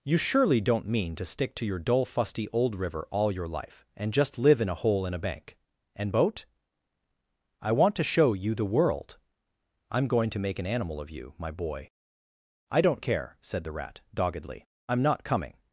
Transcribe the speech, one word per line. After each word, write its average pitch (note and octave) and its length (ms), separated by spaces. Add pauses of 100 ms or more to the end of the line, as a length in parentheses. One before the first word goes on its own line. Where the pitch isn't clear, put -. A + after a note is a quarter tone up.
You D3 140
surely F3+ 440
don't A2+ 260
mean F#2+ 300
to F#2+ 80
stick - 300
to A#2+ 100
your G2 120
dull A#2+ 280
fusty A2 440
old A#2+ 240
river F2 380
all G#2 200
your F2+ 160
life, - 380 (100)
and G#2+ 160
just C#3 280
live C3+ 200
in G#2+ 80
a F2 140
hole G2+ 240
in F#2 80
a F2 60
bank, E2 400 (360)
and G#2 160
boat? B2+ 360 (1160)
I A2 120
want E3+ 240
to D#3+ 80
show C#3+ 280
you G2+ 220
the G#2+ 100
world! G2+ 540 (720)
I'm B2+ 160
going A2+ 240
to G#2 80
make G2 220
an F2+ 60
animal F#2 340
of D2 100
you, C2 260
my E2 140
boy!" D#2 400 (800)
"I D3 100
don't D#3+ 220
care," D#2+ 380
said F2 240
the D#2+ 80
Rat, D2 300 (120)
doggedly. E2+ 520 (200)
"I'm B2 160
not C#3+ 220
coming F2 300 (180)